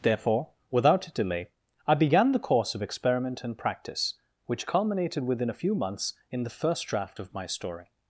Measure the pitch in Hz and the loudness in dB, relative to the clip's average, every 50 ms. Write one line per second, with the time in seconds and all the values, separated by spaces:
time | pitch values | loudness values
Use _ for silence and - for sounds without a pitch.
0 | - 117 107 - - 120 110 120 - _ _ _ _ _ - 123 117 143 185 190 | 4 2 2 2 2 2 2 2 0 _ _ _ _ _ 0 4 6 6 4 4
1 | - 170 _ - 107 92 87 87 87 _ _ _ _ _ _ _ _ - 156 147 | 0 -6 _ -2 -2 0 -2 -4 -6 _ _ _ _ _ _ _ _ 0 4 4
2 | 160 147 143 180 240 269 269 254 - - 143 120 110 - - 104 104 - - - | 4 6 6 6 6 6 2 0 2 4 2 2 2 0 -4 -6 -6 -6 -6 -2
3 | - 127 123 123 127 131 127 - - 120 113 - - 110 - - _ - - - | 0 0 0 2 -2 -4 -6 -6 -8 -8 -8 -4 -4 -4 -4 -4 _ -10 -6 -4
4 | - - - _ _ _ _ _ _ - 120 - - - - 180 220 214 202 190 | -4 -4 -6 _ _ _ _ _ _ -6 -6 -6 -4 0 0 0 0 2 0 0
5 | 180 160 - 151 127 123 127 120 123 117 110 - - 190 220 175 107 95 101 - | -2 -2 -2 -4 -2 -2 0 0 -2 -4 -4 -2 -2 -2 0 0 -2 -4 -4 -6
6 | - - - _ _ _ - 123 120 117 - - - 160 165 - - - - 104 | -8 -8 -8 _ _ _ -6 -6 -6 -6 -6 -4 -2 -2 -2 -2 -4 -4 -4 -4
7 | 98 92 _ - 98 - - 98 92 87 - - - 92 85 85 92 _ _ _ | -4 -6 _ -12 -12 -10 -8 -10 -8 -8 -8 -6 -6 -8 -8 -8 -14 _ _ _
8 | _ | _